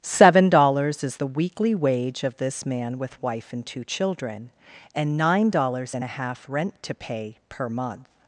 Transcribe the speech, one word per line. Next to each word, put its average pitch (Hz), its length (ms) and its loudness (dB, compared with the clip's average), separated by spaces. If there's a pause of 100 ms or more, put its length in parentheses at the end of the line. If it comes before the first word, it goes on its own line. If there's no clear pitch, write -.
Seven 185 460 8
dollars 143 540 4
is 135 140 -6
the 143 120 -4
weekly 175 480 -2
wage 131 480 -2
of 131 140 -4
this - 280 -6
man 123 340 -6
with 131 220 -10
wife 117 300 -8
and 120 160 -10
two 123 160 -12
children, 120 680 -6 (440)
and 151 220 0
nine 180 320 2
dollars 127 440 -2
and 127 140 -6
a 127 60 -6
half 123 420 -8
rent 156 320 -4
to - 140 -10
pay 110 400 -10 (120)
per 123 220 -8
month. 123 380 -6 (200)